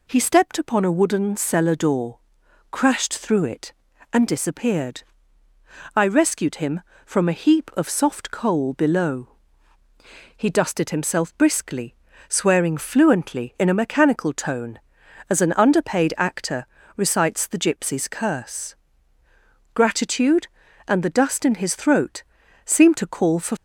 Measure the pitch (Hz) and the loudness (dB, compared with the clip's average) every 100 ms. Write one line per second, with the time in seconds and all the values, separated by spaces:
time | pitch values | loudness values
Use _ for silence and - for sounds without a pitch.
0 | _ 254 - 339 370 - - 226 190 170 | _ -2 4 4 4 -4 -2 0 0 2
1 | 196 196 202 202 - 170 165 160 160 135 | 0 0 -2 -4 -2 0 2 2 0 0
2 | 120 117 _ _ _ _ _ - 262 240 | -4 -12 _ _ _ _ _ 0 0 0
3 | - - - 220 139 - - _ _ _ | -6 -10 0 0 0 -6 -16 _ _ _
4 | - 233 240 143 - - 240 180 127 - | -2 0 2 0 -4 -4 -2 -2 -4 -10
5 | _ _ _ _ _ _ _ - - - | _ _ _ _ _ _ _ -20 -4 0
6 | 202 233 320 - 160 - 147 165 _ _ | 2 2 0 0 -4 -4 -4 -6 _ _
7 | _ 202 175 165 - 311 - - 160 - | _ 0 0 0 2 2 2 -6 -4 0
8 | 285 - - - 233 165 135 131 156 180 | -2 -2 -14 -4 -2 0 -2 0 0 2
9 | 170 127 123 _ _ _ _ _ _ _ | 0 -4 -10 _ _ _ _ _ _ _
10 | - - - _ 214 208 - - 175 156 | -20 -20 -20 _ 0 0 0 -4 -4 -4
11 | 151 175 165 - 302 - - 127 120 _ | -2 -2 -4 0 0 0 -6 -10 -10 _
12 | _ - - - 202 185 170 156 - 254 | _ -20 -6 0 2 4 2 -2 -2 4
13 | 320 202 - 127 120 - 185 190 226 - | 6 4 0 -8 -10 -2 0 2 -2 2
14 | 302 - 156 - - 127 117 110 _ _ | 2 2 -4 -4 -6 -6 -8 -14 _ _
15 | _ - - - 170 175 233 320 - 185 | _ -20 -4 0 2 4 6 4 0 0
16 | 160 - 180 - - 131 - _ - - | 0 0 -4 -4 -8 -8 -8 _ -18 -4
17 | 196 202 160 - - 185 175 - - 135 | -2 2 0 0 -6 -2 -4 -4 -6 -6
18 | - - 220 139 - - - - _ _ | -8 -6 -4 -6 -8 -12 -12 -16 _ _
19 | _ _ _ _ _ _ _ - 226 - | _ _ _ _ _ _ _ 0 0 0
20 | - - 254 330 - _ _ _ - 185 | -6 0 2 2 -2 _ _ _ -4 -2
21 | 175 247 - - 277 214 185 - 294 254 | 0 0 0 0 -2 0 -4 -2 2 2
22 | 131 - _ _ _ _ - - 320 311 | 0 -8 _ _ _ _ -4 6 6 6
23 | 175 - 175 170 - 220 | -4 0 0 0 -4 -6